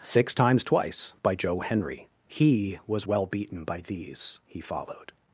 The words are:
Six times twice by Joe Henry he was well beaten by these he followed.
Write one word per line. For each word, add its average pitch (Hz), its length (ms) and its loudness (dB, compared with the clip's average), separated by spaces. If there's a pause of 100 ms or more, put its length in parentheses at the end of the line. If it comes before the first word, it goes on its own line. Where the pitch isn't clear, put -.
Six - 300 2
times 123 320 4
twice - 580 0
by 95 140 2
Joe 90 240 -2
Henry 87 480 -4 (180)
he 107 600 2
was 107 220 -2
well 98 200 0
beaten 95 380 -6
by 85 180 -8
these 78 640 -6
he - 140 -12
followed. - 540 -10 (200)